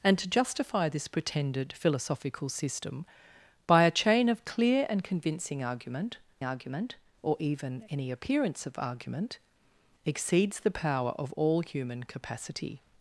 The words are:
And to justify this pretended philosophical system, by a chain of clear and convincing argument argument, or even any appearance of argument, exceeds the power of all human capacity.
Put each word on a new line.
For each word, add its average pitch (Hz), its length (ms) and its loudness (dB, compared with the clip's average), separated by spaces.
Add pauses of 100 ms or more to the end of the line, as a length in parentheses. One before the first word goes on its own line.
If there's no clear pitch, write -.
And 196 140 8
to - 100 -6
justify 220 600 2
this 147 180 -4
pretended 139 640 -2
philosophical 139 760 -4
system, 143 560 -6 (640)
by 170 160 10
a 170 80 6
chain 233 380 4
of 233 160 -2
clear 240 440 2
and 196 140 0
convincing 156 600 -4
argument 123 540 -6 (260)
argument, 131 520 -6 (280)
or 151 160 2
even 143 500 -2
any 135 220 -4
appearance 254 560 -2
of 135 100 -8
argument, 123 640 -6 (680)
exceeds 185 540 2
the 208 120 2
power 131 460 0
of 139 160 -6
all 160 280 4
human 123 420 -6
capacity. - 800 -8 (200)